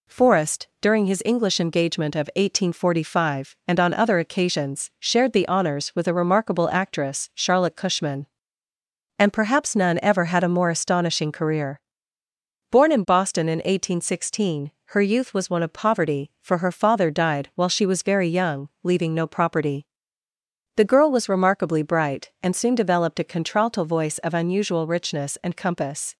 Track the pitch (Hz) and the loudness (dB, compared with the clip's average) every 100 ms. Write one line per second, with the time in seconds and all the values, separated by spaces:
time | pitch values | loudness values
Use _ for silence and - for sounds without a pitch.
0 | _ - 254 180 156 - - _ 208 220 | _ 2 4 4 0 -6 -12 _ 2 2
1 | 196 190 - 240 202 - 170 170 170 165 | 2 0 0 0 0 0 0 0 0 -2
2 | 151 156 147 185 196 - 180 170 180 170 | -2 -2 -4 0 0 0 -2 0 0 0
3 | 156 175 160 139 139 - - 175 175 - | -2 -2 0 -2 -8 -12 -2 2 2 2
4 | 226 180 165 - 180 165 139 139 - _ | 2 0 -2 -2 -2 -2 -4 -6 -12 _
5 | - 233 262 214 - 190 175 143 - - | -2 0 2 2 2 0 0 -2 -4 -4
6 | 170 175 175 202 220 180 170 180 190 - | -2 0 2 2 0 -2 0 0 -2 -4
7 | 139 139 - - - 180 175 - 185 - | -4 -6 -10 -6 0 2 0 -2 -4 -2
8 | 156 139 143 _ _ _ _ _ _ _ | -4 -6 -10 _ _ _ _ _ _ _
9 | _ - 202 - 214 277 - 214 180 170 | _ 0 0 2 0 0 0 0 0 2
10 | 208 196 170 175 175 175 175 165 - 180 | 2 0 0 0 2 2 0 -2 -2 0
11 | 175 - 151 - 156 156 143 139 _ _ | 0 -2 -4 -2 -2 -2 -4 -8 _ _
12 | _ _ _ _ _ _ _ 240 311 277 | _ _ _ _ _ _ _ 4 6 4
13 | 185 180 190 - 160 165 - 190 - 175 | 2 2 2 -2 -2 -2 0 -2 0 -4
14 | - 175 - - 202 151 143 _ _ 208 | -2 -6 -6 -2 -2 -2 -6 _ _ 0
15 | 202 233 262 190 180 175 165 - 214 220 | 2 0 0 -4 -2 -2 -4 -2 -2 0
16 | 160 143 143 _ - 180 180 - 214 226 | 0 -2 -6 _ -4 -2 -2 0 2 2
17 | 170 151 165 143 139 - 180 - 196 185 | 0 0 0 -2 -6 -4 -2 0 0 0
18 | - 202 175 175 180 139 143 _ 175 180 | 0 0 2 0 -2 -4 -10 _ -2 0
19 | 165 160 160 - 170 165 147 139 - _ | 0 -2 -4 -2 0 0 -2 -4 -10 _
20 | _ _ _ _ _ _ _ - 208 262 | _ _ _ _ _ _ _ 0 4 6
21 | 302 247 - 190 190 196 165 160 151 165 | 6 2 0 2 2 2 0 -2 0 0
22 | 147 139 - _ 185 185 233 247 185 175 | 0 -4 -10 _ -2 0 0 2 2 2
23 | 165 - 165 170 160 208 226 220 160 165 | 2 -2 -6 -4 -2 0 0 -2 -2 -2
24 | 156 - 170 165 170 190 208 170 160 170 | -2 -4 -4 -2 0 -2 -2 -2 -2 -4
25 | - 156 143 - 175 - 185 175 143 147 | -4 -6 -6 -6 -8 -4 -4 -4 -6 -6
26 | - | -10